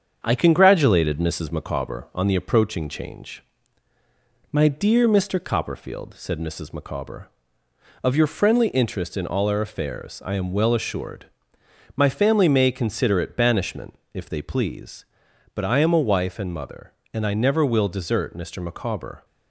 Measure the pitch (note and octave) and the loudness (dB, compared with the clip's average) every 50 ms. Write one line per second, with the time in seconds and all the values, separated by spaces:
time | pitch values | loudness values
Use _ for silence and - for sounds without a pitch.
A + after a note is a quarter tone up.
0 | _ _ _ _ - A2+ B2+ - - E3+ D#3+ D#3+ F#3+ F#3+ G3+ E3+ D3 B2 G2 E2+ | _ _ _ _ -2 -2 0 4 4 4 6 8 8 6 6 6 6 6 6 6
1 | D#2 D2+ D2 D2 E2+ E2+ D#2+ - E2+ D2 D#2+ D#2 - - D#2+ C#2 C2 A#1+ A#1+ A#1 | 4 2 0 0 0 0 0 -2 -6 -4 -4 -6 -4 -4 -4 -4 -4 -4 -8 -10
2 | - - _ F2+ F#2+ G2+ F#2+ F2+ - - - A#2 A2 - - F2 D#2 D2 - - | -10 -10 _ -2 0 0 0 0 -2 2 2 2 2 2 -2 -6 -6 -6 -8 -10
3 | - - G#1 G1+ G1+ - - - _ _ _ _ _ _ _ _ _ _ _ _ | -10 -10 -10 -14 -16 -16 -18 -20 _ _ _ _ _ _ _ _ _ _ _ _
4 | _ _ _ _ _ _ _ _ _ _ - D3 D3+ D#3 C#3+ D3 G3 G#3 A3+ A#3+ | _ _ _ _ _ _ _ _ _ _ 2 2 4 2 2 2 2 4 4 4
5 | A#3+ A3+ G#3+ G3+ F#3+ - - F3+ - - - F2 D#2 - C2+ - - - A1 G#1 | 4 6 4 2 2 2 -4 -4 -2 -2 -2 -2 -2 -4 -8 -8 -8 -10 -10 -10
6 | G#1 - - - - - F2 D2+ D#2+ D#2+ - - D#2 D2+ - D#2 - - D#2 C#2 | -10 -12 -16 -12 -4 -4 -4 -2 -2 -6 -6 -8 -10 -10 -10 -12 -10 -8 -8 -8
7 | C2+ C2 G#1+ A1 G2+ _ _ _ _ _ _ _ _ _ _ _ _ - _ _ | -8 -10 -12 -14 -14 _ _ _ _ _ _ _ _ _ _ _ _ -20 _ _
8 | - C3 B2+ D3+ D#3 C#3+ - - G3+ G#3 A#3 A#3+ A#3+ - - C3 A#2+ G#2+ - G2 | -2 0 2 2 0 0 2 2 2 4 4 4 2 2 2 0 0 0 -2 -6
9 | F2 - - G2+ F2+ - - G2 G2+ G#2 G#2 G#2 G#2+ - - - D#2 C#2+ B1+ G1+ | -6 -4 -4 -6 -4 -2 -2 0 0 0 0 -2 -4 -4 -4 -6 -4 -4 -6 -8
10 | - - - - - - G2 G2 F#2 F2+ F2+ G2+ G#2+ A#2 A#2+ A2+ - - - E2+ | -10 -14 -16 -12 -6 -4 -4 -2 -2 -2 0 0 2 2 2 0 -2 -4 -6 -6
11 | B1 G#1 G1+ G1+ - _ _ _ _ _ _ _ _ _ _ _ _ _ _ - | -6 -8 -10 -14 -18 _ _ _ _ _ _ _ _ _ _ _ _ _ _ 2
12 | C#3+ C3+ - - G3+ G#3+ A3 G#3+ F#3+ D#3+ C#3 C3 C3 C3 B2+ - B2 G#2+ - - | 2 2 2 2 2 2 4 4 4 4 6 4 4 2 2 0 -4 -4 -2 -2
13 | C3 A2 G2+ F2+ D#2+ - - - A#2+ A#2+ A#2 G2+ F2 - - - G#1+ - _ _ | 0 2 2 0 0 -2 -2 0 2 2 2 0 -2 -4 -8 -12 -14 -14 _ _
14 | _ _ _ F#2+ F2 - - D2+ C#2+ - - C3 A2+ E2+ A#1+ G1+ G#1 - - - | _ _ _ -10 -8 -6 -6 -6 -6 -4 -4 -2 -2 -2 -4 -8 -14 -16 -18 -20
15 | _ _ _ _ _ _ _ _ _ _ _ G#2+ F#2+ F#2+ A#2 C#3 D#3 E3 E3+ E3 | _ _ _ _ _ _ _ _ _ _ _ -6 -2 0 2 2 2 2 2 2
16 | C#3+ G#2+ G2+ F#2 F#2 F#2 - - G2+ F2+ F2 D#2 C#2 - G1+ G1+ G1+ - _ _ | 2 2 2 2 0 -2 -4 -6 -6 -6 -4 -6 -8 -10 -12 -18 -18 -20 _ _
17 | _ _ - A2+ G#2+ G#2 G2+ G#2+ A#2+ C3+ C#3+ D#3+ D3+ C3 A#2 A2 G#2 F#2+ F2 G2 | _ _ -6 -4 -2 -2 0 2 2 2 2 2 0 2 2 2 2 2 -2 -4
18 | E2+ - A#2+ G#2 E2 - - F2 E2+ - - F#2 F2+ E2+ - - - A#2+ A2 F2+ | -2 0 0 0 0 -2 -6 -10 -10 -8 -8 -8 -8 -8 -8 -6 -6 -6 -6 -6
19 | C#2 A1 G1+ - _ _ _ _ _ _ | -8 -12 -14 -16 _ _ _ _ _ _